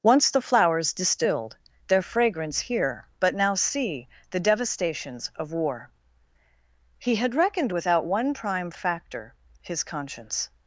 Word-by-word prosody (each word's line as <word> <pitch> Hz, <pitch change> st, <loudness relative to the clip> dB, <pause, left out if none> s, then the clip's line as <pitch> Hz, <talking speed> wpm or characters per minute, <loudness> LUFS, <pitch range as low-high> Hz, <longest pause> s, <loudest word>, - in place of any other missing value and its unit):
Once 250 Hz, +6 st, +7 dB
the 270 Hz, -, +3 dB
flowers 165 Hz, -, +4 dB
distilled 180 Hz, -, 0 dB, 0.3 s
their 190 Hz, 0 st, +5 dB
fragrance 180 Hz, -8 st, 0 dB
here, 135 Hz, -, -1 dB
but 185 Hz, -1 st, +3 dB
now 200 Hz, 0 st, +2 dB
see 185 Hz, -, 0 dB, 0.2 s
the 185 Hz, -, -2 dB
devastations 175 Hz, -, -1 dB
of 160 Hz, 0 st, -7 dB
war. 150 Hz, -8 st, -3 dB, 1.1 s
He 240 Hz, -2 st, 0 dB
had 250 Hz, +3 st, -1 dB
reckoned 340 Hz, -, +2 dB
without 170 Hz, -2 st, +2 dB
one 220 Hz, +10 st, 0 dB
prime 190 Hz, -9 st, -3 dB
factor 175 Hz, 0 st, -5 dB, 0.3 s
his 165 Hz, -3 st, -3 dB
conscience. 140 Hz, -9 st, -5 dB
185 Hz, 130 wpm, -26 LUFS, 160-235 Hz, 1.1 s, Once